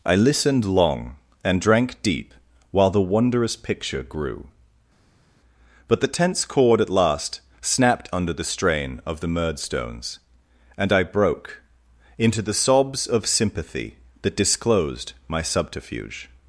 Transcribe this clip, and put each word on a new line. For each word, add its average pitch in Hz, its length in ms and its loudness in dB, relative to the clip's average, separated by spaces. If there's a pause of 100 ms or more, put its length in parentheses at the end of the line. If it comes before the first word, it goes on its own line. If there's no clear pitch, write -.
I 87 120 2
listened 131 500 2
long 73 520 2 (260)
and 92 180 2
drank 113 400 2
deep 71 320 -2 (380)
while 95 180 6
the 95 180 2
wondrous 117 480 0
picture - 460 -6
grew, 69 460 -8 (1400)
but - 140 2
the 135 80 -2
tense 180 340 -2
cord 117 380 4
at 98 80 0
last 87 500 0 (220)
snapped - 500 0
under 87 220 -2
the 82 100 -6
strain 76 640 -2
of 80 140 -8
the 87 80 -6
Murdstones 71 880 -6 (580)
and 98 160 -2
I 92 120 4
broke - 580 -2 (560)
into 113 240 2
the 101 140 -4
sobs 135 500 0
of 113 220 -2
sympathy 80 680 -4 (260)
that - 120 -2
disclosed 90 760 0 (140)
my 80 160 -2
subterfuge. - 880 -6 (180)